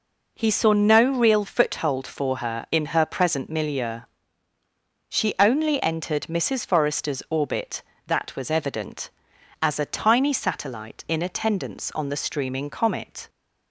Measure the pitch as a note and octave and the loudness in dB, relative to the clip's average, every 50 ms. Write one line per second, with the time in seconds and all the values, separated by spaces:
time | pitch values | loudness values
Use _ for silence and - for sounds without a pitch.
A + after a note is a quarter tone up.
0 | _ _ _ _ _ _ _ - A3+ A3 G#3 - - G#3+ G#3 G#3 G#3 G#3 A3 A3 | _ _ _ _ _ _ _ 0 0 0 2 4 4 4 6 6 6 6 6 6
1 | A#3+ C4 C4+ B3+ A#3 A3 G#3+ G#3+ G3+ - - - A#3 - - - - D#3 C3+ C3 | 6 4 2 4 4 4 4 4 0 -2 2 2 2 2 0 -2 0 0 0 0
2 | C3 - - - C#3 C3+ C3 B2+ B2+ A#2 A2+ A2+ - _ - D#3+ D#3 C#3+ - E3 | -4 -8 -6 -2 -2 -2 0 -2 -2 -4 -4 -4 -4 _ 0 0 0 2 2 2
3 | D#3 - - - F3+ E3+ - C#3 - - D#3 D#3+ D#3 D3+ C#3+ C3 A#2+ A2+ A2+ A#2 | 2 2 2 2 2 2 2 -2 -4 -2 -2 -2 -2 0 -2 -2 -2 -2 -4 -8
4 | A#2+ _ _ _ _ _ _ _ _ _ _ _ _ _ _ _ _ _ _ _ | -12 _ _ _ _ _ _ _ _ _ _ _ _ _ _ _ _ _ _ _
5 | _ _ - - - A3 - - G3+ A3 C4 D4+ D#4 D#4 D4 - - E3 E3 E3 | _ _ -6 -2 -2 -2 2 4 4 4 4 2 2 0 0 0 0 -2 -2 -2
6 | - - D#3 D3 - - D#3+ E3+ - - C4+ A#3+ - - F#3+ E3 D3+ D3 D3 - | -4 -2 -2 -2 -2 -2 -2 -2 -2 -2 -4 -4 0 2 2 4 4 2 -2 -2
7 | - D3+ C3+ - - _ D#3+ D#3 D3 C3 A#2+ A2 - _ - - _ _ _ _ | -4 -4 -6 -6 -6 _ -2 -2 0 0 -2 -4 -4 _ -10 -12 _ _ _ _
8 | _ - D#3+ C#3+ - - - C#3+ B2+ - D#3 D#3+ C#3 C#3 - A2 G2 F2 - - | _ -2 -2 -2 -2 -6 -8 -8 -4 0 -2 0 0 -2 -4 -4 -8 -8 -10 -12
9 | - - _ _ _ _ _ _ - - - _ - D3+ D#3 - D3 - - - | -14 -14 _ _ _ _ _ _ -20 -20 -6 _ -2 -2 0 -2 -4 -4 -6 0
10 | - A3 A#3 B3+ C4+ D4 C4+ - - G3 D3+ - - C#3 B2 A2 G#2+ A2+ - - | 4 4 4 4 4 0 0 0 -2 -4 -4 -2 -8 -8 -6 -8 -10 -12 -14 -14
11 | - - E3 D#3+ E3 - _ - - A3 G#3+ F3+ - A#2 - - - - - - | -4 -4 -2 -2 -2 -4 _ -2 0 0 0 0 -2 -6 -8 -8 -10 -6 -4 -4
12 | D3 C#3 C#3+ C#3+ - - - D3+ C3+ C3 B2+ C3+ C#3+ D3 - - A#3 A3 E3+ A2+ | -2 -2 -4 -4 -4 -4 -4 -2 -2 -2 -4 -4 -6 -6 -2 0 0 0 0 -2
13 | - _ _ - - - _ _ _ _ _ _ _ _ | -6 _ _ -18 -18 -18 _ _ _ _ _ _ _ _